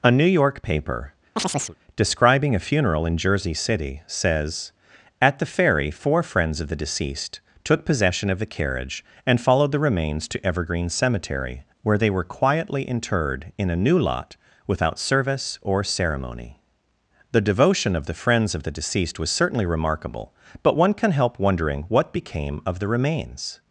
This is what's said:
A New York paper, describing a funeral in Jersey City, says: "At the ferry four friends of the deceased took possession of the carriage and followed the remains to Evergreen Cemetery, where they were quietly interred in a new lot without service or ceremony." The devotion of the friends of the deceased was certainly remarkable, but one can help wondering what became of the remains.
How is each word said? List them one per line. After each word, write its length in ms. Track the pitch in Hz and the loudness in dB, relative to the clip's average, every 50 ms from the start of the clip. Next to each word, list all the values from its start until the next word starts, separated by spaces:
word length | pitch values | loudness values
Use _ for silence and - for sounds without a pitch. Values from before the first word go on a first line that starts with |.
| - | 6
A 60 | 123 | 4
New 160 | 123 131 151 | 4 6 4
York 380 | 185 190 165 139 139 139 - - | 4 4 4 2 2 0 -4 -4
paper, 500 | - 82 76 - - 64 58 65 69 _ _ _ _ _ - - - - 139 - - 78 _ _ - _ | -2 -2 -2 -2 -4 -6 -6 -8 -12 _ _ _ _ _ -4 -4 -2 -2 -4 -6 -6 -12 _ _ -14 _
describing 580 | - 107 - - - 123 120 131 139 143 147 120 | -2 0 0 2 4 6 6 6 4 2 2 0
a 60 | 87 | 0
funeral 460 | - - 139 156 147 101 80 76 82 | 0 0 0 2 2 2 2 2 2
in 100 | 82 85 | 0 0
Jersey 380 | 78 - 95 101 95 - 87 76 | 0 2 0 0 0 0 -4 -4
City, 480 | - - - 113 90 76 67 67 71 - | -4 -2 -2 -2 -2 -2 -6 -8 -12 -14
says: 680 | - - - - 92 80 76 76 78 80 - - - _ _ _ _ - - _ _ _ _ | -12 -8 -2 0 0 0 0 -2 -4 -6 -10 -12 -14 _ _ _ _ -20 -20 _ _ _ _
"At 160 | 127 139 143 | 4 4 4
the 80 | - 160 | 2 -6
ferry 440 | - - - 185 151 95 73 71 73 | -4 0 2 2 4 4 2 0 -2
four 320 | 76 - - 143 151 170 | -4 -2 0 0 2 2
friends 380 | 160 - - 95 82 80 78 80 | 0 0 0 0 0 0 -2 -4
of 80 | 80 | -4
the 80 | 71 80 | -6 -4
deceased 640 | 76 76 71 - - 82 71 69 - - - - - _ _ _ - _ | -6 -4 -6 -4 -4 -4 -6 -6 -8 -10 -12 -14 -18 _ _ _ -16 _
took 220 | - 156 165 - | 2 2 2 2
possession 440 | - 156 120 104 90 90 - - 101 | -2 0 2 2 2 2 0 -2 -2
of 80 | 95 | -2
the 80 | 90 110 | -2 -4
carriage 560 | - - - 78 69 65 64 64 69 - - _ _ - - _ | -8 -4 -4 -2 -2 -2 -4 -6 -8 -10 -14 _ _ -20 -6 _
and 140 | 131 123 120 | 2 2 4
followed 320 | - 131 127 135 147 143 | 4 4 4 4 4 2
the 80 | 147 143 | 2 0
remains 480 | 151 143 107 87 80 76 76 78 - | 2 2 2 2 0 0 -2 -2 -4
to 180 | - - - - | -6 -8 -2 -2
Evergreen 440 | 92 80 90 85 80 85 85 87 87 | 0 0 0 -2 -2 -2 -2 -2 -2
Cemetery, 760 | - - 131 127 120 92 - - 69 67 65 62 65 69 - _ _ _ - | -2 0 0 0 0 -2 -4 -4 -6 -4 -4 -6 -8 -12 -16 _ _ _ 0
where 120 | 107 104 | 0 2
they 140 | 101 113 107 | 4 2 2
were 120 | 95 92 | 2 0
quietly 640 | 87 - - - - 135 147 160 160 - - 139 135 | -2 -4 -4 0 0 2 2 0 -2 -4 -4 -6 -4
interred 680 | - 123 117 - - 107 87 78 69 67 67 76 - _ | -2 -4 -4 -2 -2 -2 0 0 -2 -4 -6 -8 -14 _
in 140 | - 101 90 | -2 -2 0
a 80 | 85 | 0
new 200 | 87 95 131 175 | 2 2 2 2
lot 380 | 180 120 71 62 64 - _ - _ _ _ _ _ _ | 2 2 0 -2 -4 -6 _ -20 _ _ _ _ _ _
without 320 | - 98 - 87 80 - - | -4 0 0 0 0 0 -2
service 580 | - - 135 135 127 135 139 131 - - - - | -2 0 0 0 0 -2 -4 -4 -6 -10 -10 -8
or 220 | - 107 95 98 101 | -4 -2 0 0 0
ceremony." 720 | - - - 92 80 73 67 65 62 58 60 60 60 62 _ _ _ _ _ _ _ _ _ _ _ _ _ _ _ | -2 -2 -2 0 0 -2 -4 -6 -8 -10 -12 -14 -16 -18 _ _ _ _ _ _ _ _ _ _ _ _ _ _ _
The 80 | - 117 | 2 2
devotion 560 | 101 104 98 101 139 185 196 - - - 90 | 4 4 4 6 4 4 4 2 0 0 0
of 100 | 82 76 | 0 -2
the 80 | - 82 | -4 -8
friends 400 | - - 123 120 113 110 98 - | -2 0 2 2 4 2 0 -2
of 100 | 82 - | -4 -4
the 80 | 80 | -6
deceased 460 | 71 - 78 - - 107 87 78 - | -6 -6 -8 -2 -2 -2 -2 -2 -2
was 120 | - 80 - | -4 -4 -4
certainly 360 | - - 175 180 156 123 98 | 0 0 0 0 2 0 0
remarkable, 680 | 85 82 78 80 78 78 78 - 67 57 57 52 - _ _ _ - - - | 0 0 0 0 0 -2 -2 -4 -10 -10 -10 -12 -12 _ _ _ -20 -20 0
but 140 | _ 151 - | _ 2 4
one 160 | 143 175 196 | 4 2 2
can 200 | 208 - - 214 | 2 0 0 0
help 280 | 160 143 127 120 - - | 2 2 2 0 0 2
wondering 440 | 98 98 95 82 80 76 71 71 78 | 2 2 2 2 0 -2 -2 -4 -4
what 240 | 95 107 127 160 - | 2 2 2 2 2
became 480 | - 90 - - - 80 73 71 73 82 - | -6 -8 -8 -6 -6 -6 -4 -4 -6 -4 -6
of 120 | 92 90 | -6 -4
the 100 | 92 104 | -4 -2
remains. 680 | 98 117 120 127 147 165 131 67 60 62 - - - - _ _ _ | -2 0 0 0 -2 -2 -4 -6 -10 -12 -12 -12 -12 -12 _ _ _